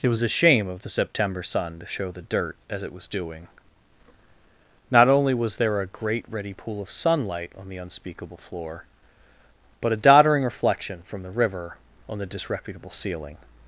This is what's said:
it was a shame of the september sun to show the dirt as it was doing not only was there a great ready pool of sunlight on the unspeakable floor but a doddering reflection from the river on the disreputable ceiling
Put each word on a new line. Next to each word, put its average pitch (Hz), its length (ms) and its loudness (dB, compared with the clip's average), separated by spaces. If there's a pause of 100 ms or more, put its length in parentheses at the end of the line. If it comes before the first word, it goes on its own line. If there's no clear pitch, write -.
it 135 60 2
was 117 160 2
a 117 40 2
shame 120 400 6
of 92 140 -8
the - 80 -8
september 95 540 0
sun 85 360 -4
to 85 60 -12
show 95 260 -6
the 87 120 -12
dirt 87 320 -2 (140)
as 101 120 -6
it 90 100 -8
was 90 160 -14
doing 82 400 -6 (1400)
not 123 180 8
only 139 260 4
was 117 240 -2
there 107 220 2
a 98 60 -2
great 110 440 -4
ready 101 260 -6
pool 104 260 -8
of 95 80 -10
sunlight 101 720 0
on 95 100 -12
the 95 80 -8
unspeakable 87 600 -10
floor 82 480 -10 (960)
but 117 100 2
a 110 60 2
doddering 143 460 6
reflection 107 600 -2
from 95 180 -10
the 92 80 -8
river 95 460 -2 (300)
on 107 120 -6
the 101 60 -2
disreputable 95 680 -8
ceiling 80 440 -6 (340)